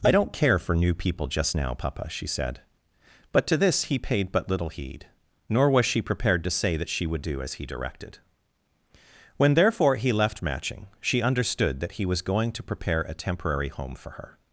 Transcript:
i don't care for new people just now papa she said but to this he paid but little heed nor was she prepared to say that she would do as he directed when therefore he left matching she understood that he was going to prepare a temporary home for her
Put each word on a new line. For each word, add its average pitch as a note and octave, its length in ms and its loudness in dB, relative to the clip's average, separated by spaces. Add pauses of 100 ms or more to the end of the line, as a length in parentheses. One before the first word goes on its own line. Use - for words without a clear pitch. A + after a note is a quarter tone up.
i - 80 6
don't G3+ 220 2
care A#2 240 4
for E2+ 180 0
new F2 200 4
people D#2+ 320 -2
just - 280 -2
now C2+ 200 -2
papa - 360 -6
she - 180 -8
said B1+ 340 -4 (720)
but - 160 4
to D#3+ 100 2
this F3+ 280 2
he C#3 140 -2
paid G2+ 320 -2
but - 180 -2
little F2 200 -2
heed C#2 380 -10 (420)
nor B2+ 200 2
was B2+ 160 4
she - 160 0
prepared F2+ 440 0
to F2+ 60 0
say E2+ 260 0
that D#2 120 -4
she - 160 -4
would D#2+ 200 -2
do C#2+ 220 -4
as C2 120 -8
he - 120 -10
directed - 520 -10 (1200)
when C#3+ 180 6
therefore E3+ 420 4
he A#2+ 140 0
left G#2+ 320 0
matching - 460 -6 (120)
she B2 200 0
understood A2 600 0
that E2+ 120 -4
he G2+ 120 -2
was F2+ 180 0
going A2 300 0
to - 100 -10
prepare E2 400 -2
a D#2+ 120 -6
temporary D2 540 -2
home C#2 260 -8
for - 180 -14
her - 260 -16 (140)